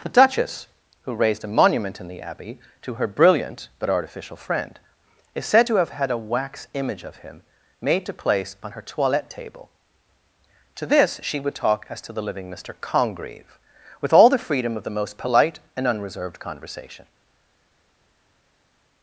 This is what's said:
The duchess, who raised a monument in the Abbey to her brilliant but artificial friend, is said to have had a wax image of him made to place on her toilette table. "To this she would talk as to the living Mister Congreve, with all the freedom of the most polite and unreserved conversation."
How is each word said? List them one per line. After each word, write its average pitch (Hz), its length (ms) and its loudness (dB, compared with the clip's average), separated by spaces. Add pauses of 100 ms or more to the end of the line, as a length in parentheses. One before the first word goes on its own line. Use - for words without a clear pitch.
The - 80 -8
duchess, - 560 4 (380)
who 127 100 -6
raised 110 300 2
a 104 100 -8
monument 123 460 4
in 92 80 -10
the 90 140 -12
Abbey 87 360 -12 (240)
to 120 140 -8
her 120 100 -2
brilliant 120 720 2
but 98 120 -4
artificial 90 460 -4
friend, - 440 -6 (560)
is 139 100 -6
said 240 240 4
to 240 80 -2
have 180 140 2
had 135 200 -4
a 123 80 -2
wax 117 560 -6
image 127 300 -4
of 80 140 -14
him 80 260 -16 (380)
made 175 260 0
to 190 60 -6
place 101 500 -2
on 104 100 -10
her 104 120 -14
toilette 135 500 -2
table. - 400 -14 (1040)
"To - 100 -8
this 233 360 4
she - 160 -4
would 139 160 -2
talk 107 360 0
as 117 120 -10
to - 100 -14
the 107 120 -4
living 95 260 -6
Mister 92 240 -12
Congreve, 87 840 -4 (420)
with 143 100 0
all 202 180 12
the 254 140 0
freedom 120 320 -2
of 104 60 -6
the 113 80 -8
most 104 260 -4
polite 147 440 2 (160)
and 131 100 -2
unreserved 98 540 -4
conversation." - 680 -12 (2000)